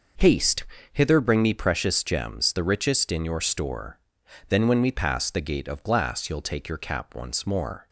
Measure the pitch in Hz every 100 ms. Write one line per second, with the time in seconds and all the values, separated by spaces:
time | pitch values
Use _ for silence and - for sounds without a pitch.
0 | _ - 185 107 - - - - - -
1 | 143 156 120 110 110 107 98 85 98 -
2 | - 80 57 55 - - 85 104 - 139
3 | - 82 82 82 - - 71 58 52 -
4 | _ _ _ - - 101 113 120 127 -
5 | 87 64 - - 71 71 67 69 - 117
6 | 65 - - 76 - 73 - 80 - 69
7 | - - 62 - 98 98 107 98 _